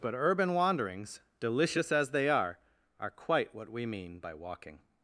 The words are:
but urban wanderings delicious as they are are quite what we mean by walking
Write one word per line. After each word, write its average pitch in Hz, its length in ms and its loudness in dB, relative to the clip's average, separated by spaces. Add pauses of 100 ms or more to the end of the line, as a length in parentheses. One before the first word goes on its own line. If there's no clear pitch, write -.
but 117 140 -2
urban 180 400 2
wanderings 120 640 0 (180)
delicious 151 520 2
as 147 200 2
they 139 180 2
are 98 280 2 (400)
are 104 120 -6
quite - 440 0
what 110 140 -12
we 117 180 -6
mean 92 320 -8
by 85 160 -10
walking 82 460 -12 (240)